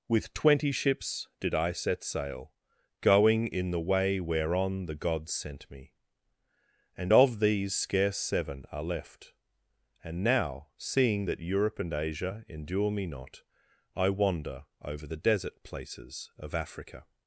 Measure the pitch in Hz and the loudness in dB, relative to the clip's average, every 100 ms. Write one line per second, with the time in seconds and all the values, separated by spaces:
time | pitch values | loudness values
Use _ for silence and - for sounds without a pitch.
0 | - 113 - - 151 147 143 135 139 135 | 2 0 0 2 4 4 2 0 0 0
1 | - - - _ 92 80 85 87 101 90 | -4 -10 -12 _ -2 0 0 -2 -2 -4
2 | - - 71 65 67 _ _ _ _ _ | -4 -6 -6 -8 -14 _ _ _ _ _
3 | 104 101 107 113 113 92 92 85 85 95 | 6 8 6 4 0 -2 -2 -2 2 2
4 | 95 98 82 80 80 90 95 95 87 76 | 2 -2 0 0 2 0 0 -4 -6 -4
5 | 90 80 78 - 78 71 - 69 67 _ | -2 -2 -4 -8 -8 -12 -14 -16 -18 _
6 | _ _ _ _ _ _ _ _ _ - | _ _ _ _ _ _ _ _ _ -6
7 | 92 110 131 110 107 104 98 - - 95 | 6 8 8 6 2 2 -2 -4 -2 2
8 | 101 98 - 95 78 69 64 76 82 85 | 2 0 -2 -2 -2 -8 -8 -6 -4 -4
9 | - - - _ _ _ _ _ _ _ | -6 -20 -20 _ _ _ _ _ _ _
10 | 85 85 107 127 78 67 - _ - - | -8 -2 0 2 0 -6 -14 _ -2 2
11 | 123 101 95 80 85 98 107 - 87 76 | 2 2 -2 -4 -2 0 0 -2 -4 -2
12 | 80 78 92 107 - 78 76 95 104 104 | -2 -4 -6 -6 -12 -10 -4 -2 0 -2
13 | 92 69 65 - _ _ _ _ _ - | -4 -8 -12 -20 _ _ _ _ _ 0
14 | 95 98 101 87 73 65 - _ 73 76 | 0 4 2 2 -6 -10 -14 _ -10 -8
15 | 76 78 110 107 - _ - 71 64 - | -8 -2 2 2 -2 _ -12 -10 -10 -14
16 | 60 - - - 76 82 78 - - 64 | -14 -14 -16 -12 -6 -6 -6 -12 -14 -16
17 | _ _ | _ _